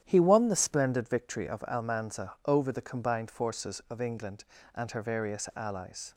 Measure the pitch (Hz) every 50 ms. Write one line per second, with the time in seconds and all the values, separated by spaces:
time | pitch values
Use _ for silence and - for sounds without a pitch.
0 | _ - - 180 170 175 202 226 240 233 196 - - - - 147 135 127 123 127
1 | 113 - 127 120 - - - 113 92 - 104 104 - - 123 120 113 117 117 110
2 | 110 107 - - 98 90 - _ _ - 143 147 135 131 117 123 - - - 123
3 | 110 127 117 113 113 107 - - 120 117 110 - - 104 98 - - _ 120 113
4 | 123 120 117 110 113 98 98 101 - _ - - - - _ - 120 110 - 117
5 | 101 117 113 113 110 104 104 101 - - _ - 113 104 101 92 92 - - -
6 | - - _